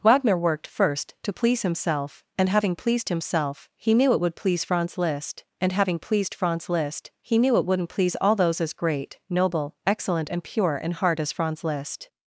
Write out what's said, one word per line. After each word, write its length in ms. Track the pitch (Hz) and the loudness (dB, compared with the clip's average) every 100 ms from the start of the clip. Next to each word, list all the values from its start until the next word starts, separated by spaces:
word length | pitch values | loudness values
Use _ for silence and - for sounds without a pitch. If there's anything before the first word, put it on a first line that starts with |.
Wagner 320 | 214 269 254 | 6 4 4
worked 300 | 180 170 151 | 2 2 0
first 480 | - - 180 143 - _ | -6 0 2 2 -8 _
to 100 | - | -8
please 300 | - 233 247 | 0 0 2
himself, 600 | 185 170 180 147 143 - _ | -2 -2 -2 -2 -4 -12 _
and 140 | - 190 | -2 2
having 260 | 208 208 | 2 0
pleased 340 | 175 233 240 - | -2 -2 -2 -2
himself 600 | 170 - 170 143 143 - | -4 -2 -2 -2 -6 -16
he 180 | _ 220 | _ 2
knew 200 | 226 269 | 4 4
it 60 | 233 | 4
would 160 | 175 | 0
please 280 | - 190 175 | 0 -2 -2
Franz 340 | - 175 170 - | 0 -2 -2 -2
Liszt, 460 | 175 143 - - _ _ | -2 -2 -8 -14 _ _
and 120 | 185 | -2
having 280 | 185 196 170 | 0 0 -2
pleased 340 | - 214 196 | -2 -2 -2
Franz 360 | - 175 165 - | -4 -2 -2 -2
Liszt 420 | 170 147 - - _ | -2 -2 -6 -16 _
he 160 | _ 226 | _ 2
knew 180 | 254 | 4
it 100 | 226 | 2
wouldn't 240 | 170 185 175 | 2 -2 -2
please 260 | - 180 - | 0 -2 2
all 160 | 196 | 0
those 240 | 214 175 165 | 2 2 2
as 140 | 160 | -4
great, 460 | - 165 143 - - _ | -2 -2 -2 -6 -14 _
noble, 460 | 180 185 170 147 _ | 0 2 0 -4 _
excellent 440 | - 214 - 170 165 | -4 -2 -2 -2 -2
and 120 | 175 | -6
pure 360 | - - 185 147 | -4 -2 0 0
in 160 | 170 | -4
heart 260 | 170 185 160 | -2 0 0
as 140 | 151 | -4
Franz 320 | - 160 156 | -2 -4 -2
Liszt. 440 | 165 147 143 - - _ | -4 -4 -8 -14 -16 _